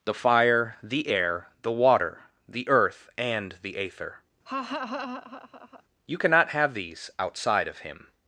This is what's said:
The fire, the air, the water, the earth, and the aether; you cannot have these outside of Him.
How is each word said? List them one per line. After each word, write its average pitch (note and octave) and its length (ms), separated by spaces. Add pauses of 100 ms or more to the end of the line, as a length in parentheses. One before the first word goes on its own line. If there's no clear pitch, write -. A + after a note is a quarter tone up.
The G#2+ 120
fire, A#2 640
the B2+ 280
air, F2+ 400 (120)
the A#2 100
water, A#2 500 (280)
the A#2+ 180
earth, A#2+ 400 (120)
and A2 420
the G2 160
aether; - 460 (1800)
you D#3+ 140
cannot E3 320
have D3 240
these F2 460
outside F#2+ 500
of D#2 120
Him. D2 280 (200)